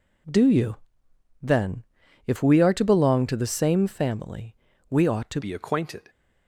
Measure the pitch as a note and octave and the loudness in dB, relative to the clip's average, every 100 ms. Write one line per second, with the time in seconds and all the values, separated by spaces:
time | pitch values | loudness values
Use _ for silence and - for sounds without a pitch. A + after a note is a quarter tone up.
0 | _ _ D#3 E3+ C4 E3 A2+ - - _ | _ _ -2 2 4 4 0 -8 -16 _
1 | _ _ _ _ C3+ C3 G2 A#2 - _ | _ _ _ _ 0 0 0 -6 -14 _
2 | _ _ - B2 C#3 D3+ F3 F#3+ G#3 G3 | _ _ -6 0 4 4 4 2 2 2
3 | C#3+ C3 B2+ A#2+ A#2 - D3+ F3 G3 - | 4 2 0 -4 -4 -2 0 0 -2 -4
4 | C#3 A2 - - A#2 _ _ _ _ C3+ | -6 -6 -10 -14 -16 _ _ _ _ 0
5 | E3 G#2+ - D3 G#2+ F2 - D3 D#3+ - | 0 -2 -6 -8 -8 -12 -6 -6 -6 -14
6 | _ _ _ _ | _ _ _ _